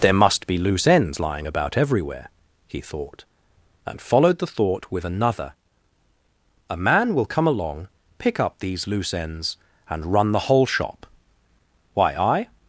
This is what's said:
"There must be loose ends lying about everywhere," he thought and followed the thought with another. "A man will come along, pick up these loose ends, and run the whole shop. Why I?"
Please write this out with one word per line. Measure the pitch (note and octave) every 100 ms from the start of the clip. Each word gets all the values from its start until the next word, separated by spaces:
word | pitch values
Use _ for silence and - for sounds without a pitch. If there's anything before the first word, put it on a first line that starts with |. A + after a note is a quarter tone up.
"There | G2
must | F#2+ G2+ - -
be | F2
loose | F#2+ F#2+ -
ends | F3 F2+ C#2
lying | D#2 D2+ D2+
about | D2 D2 A#2
everywhere," | C#3+ A#2 D2 C2 - _ _ _ _
he | C#2+
thought | - D2+ C#2 - - _ _ _ _ _ -
and | A#2
followed | - A#2+ E3+ F3+
the | F3
thought | - G2 F#2+ -
with | F#2
another. | F2 F#2 A#2+ G#2+ C#2 - _ _ _ _ _ _ _ _ _ _ _
"A | F2
man | F#2+ F3 A#3+
will | D#3 G#2+
come | - D#3+
along, | A#2 D#2+ D2 F#2 _ _ _
pick | B3 -
up | G#2+ _
these | F#2+ F2+ -
loose | G2+ F#2
ends, | F2+ D#2+ D#2+ D#2+ - _ _ -
and | D#2+ E2
run | G2+ G#2
the | G#2 -
whole | C3+ C3
shop. | - - - - _ _ _ _ _ _ _ _
Why | - F2
I?" | C#2+ G2 D#3+ B3 _